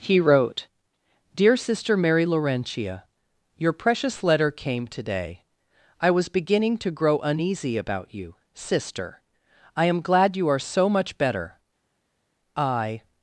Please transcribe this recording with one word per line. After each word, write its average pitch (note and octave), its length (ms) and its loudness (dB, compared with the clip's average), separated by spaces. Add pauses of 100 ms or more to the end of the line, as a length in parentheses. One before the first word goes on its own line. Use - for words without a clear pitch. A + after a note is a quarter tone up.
He F#3+ 160 4
wrote: C#3+ 460 4 (680)
Dear G#3 200 6
Sister A3+ 400 -2
Mary E3 300 2
Laurentia: B2+ 760 -4 (520)
Your D#3+ 160 0
precious A#3 520 -2
letter D#3 260 4
came B2 380 -6
today. F#2+ 560 -8 (560)
I E3+ 100 2
was F3 180 2
beginning G#3 520 0
to G3+ 100 -4
grow D3+ 300 0
uneasy D3+ 580 -2
about G2 340 -6
you, F2+ 220 -12 (220)
Sister. - 680 -6 (560)
I E3 80 2
am F3 160 0
glad F#3 340 2
you F#3 120 -2
are C#3+ 100 2
so F#3 320 0
much G3 300 -2
better. G#2 400 -4 (960)
I A#2 460 -2 (220)